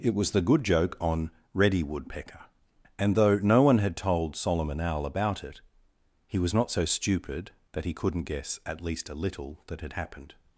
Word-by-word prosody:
It 115 -4 +2
was 100 -1 +1
the 100 - +3
good 140 - +4
joke 90 -4 +2
on 80 -1 -1 0.2
Reddy 95 -3 +4
Woodpecker. 75 -2 -10 0.6
And 100 -1 +2
though 105 -2 +6
no 105 +5 +6
one 140 -3 +8
had 100 -5 -1
told 85 -6 -1
Solomon 80 -4 -2
Owl 80 -4 -2
about 100 +5 -2
it, - - -14 0.7
he 95 - -3
was 90 +2 0
not 120 +2 +2
so 85 - 0
stupid 90 +3 -1 0.2
that - - -6
he - - -3
couldn't 85 -2 -3
guess 70 -2 -6
at 80 +1 -7
least 85 -2 -6
a - - -9
little 75 -3 -7
that - - -10
had - - -10
happened. - - -10
90 Hz, 195 wpm, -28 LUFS, 80-100 Hz, 0.7 s, one